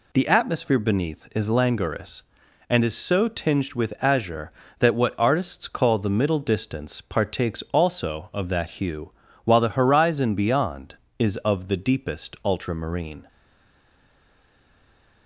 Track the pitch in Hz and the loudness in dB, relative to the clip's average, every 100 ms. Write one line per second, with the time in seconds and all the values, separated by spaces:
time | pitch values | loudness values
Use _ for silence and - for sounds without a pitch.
0 | _ - 131 196 254 165 - 131 107 98 | _ -2 2 2 2 -6 0 0 2 0
1 | 85 78 - 110 107 117 127 113 87 76 | -2 -8 -6 -4 0 2 2 0 -2 -4
2 | - - _ _ _ _ _ 120 117 - | -12 -16 _ _ _ _ _ 2 2 -2
3 | - 180 226 226 - 143 135 120 110 - | 0 2 2 -2 0 0 0 -2 -4 0
4 | 135 139 92 78 76 - - _ 120 113 | 0 0 -2 -8 -10 -16 -20 _ 2 4
5 | 120 - 117 160 185 - - - 123 110 | 0 2 2 2 -2 -8 -10 0 2 4
6 | 101 101 147 156 131 107 - 76 76 - | 2 2 2 0 2 0 -2 -10 -10 -12
7 | - 117 104 - 120 - - 143 175 - | -4 -2 0 0 -2 -4 -2 2 2 0
8 | 85 78 85 104 90 90 85 - 92 78 | -6 -6 -6 -6 -2 -2 -2 -4 -4 -4
9 | 76 _ _ _ - 117 113 131 127 147 | -10 _ _ _ 2 4 4 2 4 4
10 | 165 151 123 98 101 135 104 69 67 - | 2 2 0 2 0 0 -2 -6 -16 -20
11 | _ _ 113 92 107 98 92 95 110 131 | _ _ -2 0 -2 -2 -2 -2 0 -2
12 | - 76 - - 101 90 - 82 80 87 | -4 -8 -10 -6 -2 -2 -4 -6 -4 -6
13 | 80 73 - _ _ _ _ _ _ _ | -6 -12 -18 _ _ _ _ _ _ _
14 | _ _ _ _ _ _ _ _ _ _ | _ _ _ _ _ _ _ _ _ _
15 | _ _ | _ _